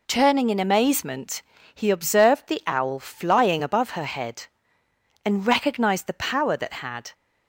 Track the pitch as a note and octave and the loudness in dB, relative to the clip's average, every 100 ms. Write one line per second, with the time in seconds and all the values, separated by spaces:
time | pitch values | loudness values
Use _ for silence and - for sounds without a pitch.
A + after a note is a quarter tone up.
0 | - - C#4 C#4 A#3+ G3 F#3+ G3+ C4 C4+ | -4 2 4 4 0 0 2 4 4 0
1 | C#3+ C3 - - _ _ - - G#3+ F#3 | -4 -10 -10 -12 _ _ -20 -4 0 0
2 | - G#3 A3 C#4+ - D#4 - C3 C3 C3+ | 2 6 6 4 -2 -6 -2 -2 -2 -6
3 | - - E3+ G#3+ A3+ D#3+ C#3+ G#3+ B3 F3+ | -12 -8 0 2 4 0 0 -2 -2 -6
4 | D3 C#3+ A#2 - - _ _ _ _ _ | -8 -8 -8 -10 -18 _ _ _ _ _
5 | _ _ G#3 G3+ G3 A#3+ C#4+ C4+ A3 F#3+ | _ _ -2 0 2 0 0 0 0 0
6 | - - - C4 C#4+ D3+ - - B2+ A#2+ | -4 -8 -4 -2 0 -2 -6 -10 -12 -12
7 | - _ _ _ | -14 _ _ _